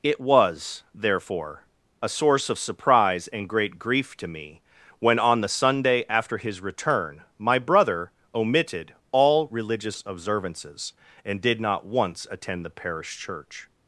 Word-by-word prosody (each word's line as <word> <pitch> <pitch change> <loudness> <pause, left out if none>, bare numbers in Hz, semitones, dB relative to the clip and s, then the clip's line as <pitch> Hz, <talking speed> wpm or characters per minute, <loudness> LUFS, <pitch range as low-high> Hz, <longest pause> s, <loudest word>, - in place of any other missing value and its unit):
It 150 0 +1
was, 135 +1 +3
therefore, - - -3 0.4
a - - -2
source 140 -3 +2
of - - -2
surprise 90 -2 +3
and 105 -4 -8
great 105 0 -1
grief 130 +3 -1
to - - -9
me 80 -1 -14 0.4
when 115 0 +4
on 120 -1 +4
the 100 - -1
Sunday 130 0 +2
after 110 0 0
his 105 -6 -8
return 100 0 -3
my 120 +4 +2
brother 125 - +3 0.2
omitted 115 +9 0 0.2
all 145 +4 +5
religious 110 -2 -5
observances, 90 -6 -6 0.3
and 100 -1 -5
did 120 -2 +2
not 100 -4 -2
once 105 -4 -2
attend 90 -2 -8
the - - -9
parish - - -8
church. - - -12
110 Hz, 145 wpm, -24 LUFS, 95-130 Hz, 0.4 s, all